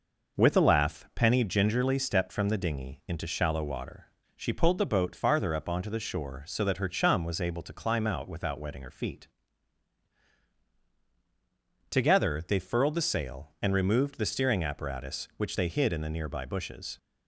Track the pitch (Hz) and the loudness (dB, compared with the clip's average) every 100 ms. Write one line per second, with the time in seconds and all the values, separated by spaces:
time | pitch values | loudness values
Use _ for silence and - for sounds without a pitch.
0 | _ _ _ - 123 196 139 80 73 - | _ _ _ 4 6 6 6 6 4 -2
1 | - - 113 127 104 101 104 117 131 135 | -10 0 2 4 2 2 2 2 0 0
2 | - 95 - - 101 104 87 69 65 69 | 0 0 0 -2 0 0 -2 -2 -6 -10
3 | - 76 80 - 85 80 76 65 64 - | -6 -6 -4 0 0 0 -2 -6 -8 -14
4 | - _ _ _ - - 165 185 170 104 | -20 _ _ _ -6 4 4 4 2 2
5 | 90 - 117 147 98 78 85 87 101 110 | 0 0 0 0 0 -2 -2 -4 -4 -6
6 | - 87 69 67 76 - 98 92 92 - | -4 -6 -6 -8 -10 -2 -2 0 -4 0
7 | 180 110 85 85 87 85 - - 113 113 | 2 2 -2 -2 -2 -4 -10 -6 -2 0
8 | 110 80 73 85 82 71 73 71 65 - | -2 -4 -6 -6 -6 -4 -8 -8 -14 -6
9 | 110 69 - _ _ _ _ _ _ _ | -8 -8 -18 _ _ _ _ _ _ _
10 | _ _ _ _ _ _ _ _ _ _ | _ _ _ _ _ _ _ _ _ _
11 | _ _ _ _ _ _ _ _ _ 127 | _ _ _ _ _ _ _ _ _ 0
12 | 120 190 98 76 82 98 - 117 143 156 | 4 4 4 -2 0 -2 0 0 2 0
13 | - 85 65 65 69 _ 101 98 95 117 | -2 -4 -4 -8 -14 _ 0 2 4 2
14 | 143 - 107 - 131 104 78 73 71 65 | 2 -2 -4 0 0 2 0 -4 -6 -6
15 | 67 - - _ - - 87 143 127 80 | -8 -10 -12 _ -4 0 0 2 0 0
16 | 78 80 76 71 65 95 - - - - | -2 -2 -4 -6 -4 -6 -6 -12 -14 -14
17 | _ _ | _ _